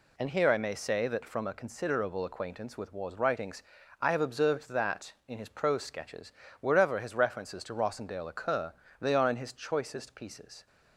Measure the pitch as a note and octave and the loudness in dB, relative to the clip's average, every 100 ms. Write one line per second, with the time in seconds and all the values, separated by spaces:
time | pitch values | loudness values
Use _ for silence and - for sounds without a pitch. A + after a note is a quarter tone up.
0 | _ - C3 F3 E3 A2 G#2+ G2+ - G#2 | _ -6 -2 4 6 6 2 -2 0 2
1 | B2 A2+ - A2+ F#2+ - A#2 - F3 C3+ | 2 -2 -2 -2 -2 -6 -10 -4 0 0
2 | G2+ F#2 F2+ - F2+ F2 A#2 - G2 G2 | 0 -2 -4 -4 -6 -6 -10 -8 -8 -6
3 | F#2+ F#2+ B2+ A#2+ G2 - _ - - - | -8 0 0 2 -6 -10 _ -20 -20 -2
4 | C3+ E3 D3 A#2+ D3+ C#3+ - B2 G#2+ - | 0 2 0 4 2 2 -2 0 0 -2
5 | - - - A2+ G#2+ - D3+ C3+ - - | -8 -18 -12 -10 -10 0 2 2 -2 -10
6 | D#2 - - - - - B2 E3 F3+ A2 | -10 -12 -14 -18 -20 -4 4 6 6 2
7 | A#2 A2+ B2 - G2 - - A2+ G#2+ - | -2 2 2 2 -8 -10 -8 0 0 0
8 | G2+ F#2 E2 - - C3+ E2 - - - | -6 -6 -6 -4 0 0 -2 -10 -20 -4
9 | C3 C#3 C3 A#2+ B2+ - - D#3 B2+ C3+ | 2 4 4 2 -6 -12 -2 -2 -2 -8
10 | - - G#2+ - - - _ _ _ | -10 -12 -12 -12 -18 -20 _ _ _